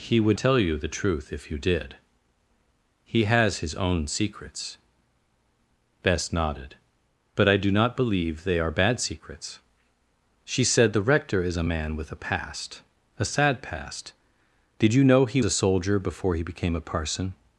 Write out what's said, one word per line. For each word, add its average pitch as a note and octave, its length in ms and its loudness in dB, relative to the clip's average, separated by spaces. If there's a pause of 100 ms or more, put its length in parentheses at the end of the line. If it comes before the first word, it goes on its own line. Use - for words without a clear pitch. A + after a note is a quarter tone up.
"He A#2 160 2
would G#2+ 200 2
tell C3 200 2
you E2+ 200 0
the D2 100 -6
truth D#2 460 -4
if - 180 -12
you D#2 80 -6
did. - 380 -2 (1040)
He A2+ 220 0
has A2 340 2
his E2 160 -6
own F2+ 320 0
secrets." - 680 -8 (1200)
Bess F2 300 0
nodded. D2+ 460 -4 (580)
"But G2+ 140 6
I G2+ 80 6
do G2 160 0
not A#2 240 2
believe F2 480 -2
they F2 160 0
are D#2+ 100 -2
bad G2 300 2
secrets," - 580 -10 (840)
she - 180 -2
said, A2+ 300 4
"the G#2+ 100 2
rector G#2+ 400 0
is F2 140 -2
a E2+ 120 0
man D#2 300 -2
with D#2 160 -8
a D#2+ 40 -12
past - 680 -8 (360)
a A2+ 60 0
sad C#3+ 380 0
past. - 500 -12 (640)
Did A2 140 4
you C3+ 140 6
know C3 180 8
he C3 200 0
a - 160 0
soldier F#2+ 400 2
before F2+ 340 -2
he E2+ 80 -4
became E2+ 320 -4
a E2 60 -4
parson?" F2 540 -6 (240)